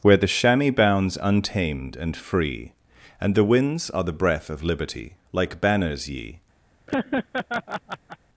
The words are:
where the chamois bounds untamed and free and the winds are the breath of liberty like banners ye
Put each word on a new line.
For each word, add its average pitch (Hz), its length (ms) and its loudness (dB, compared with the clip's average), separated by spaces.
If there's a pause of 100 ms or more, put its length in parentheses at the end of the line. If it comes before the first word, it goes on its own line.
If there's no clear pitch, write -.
where 101 160 8
the 98 100 2
chamois 127 440 2
bounds 98 500 2
untamed 87 720 -2
and 80 220 -6
free 71 560 -4 (460)
and 101 160 0
the 107 80 6
winds 131 480 2
are 92 120 -2
the 87 80 -2
breath 82 380 0
of 76 140 -8
liberty 78 540 -6 (140)
like 92 300 -2
banners 90 480 0
ye 60 320 -12 (2000)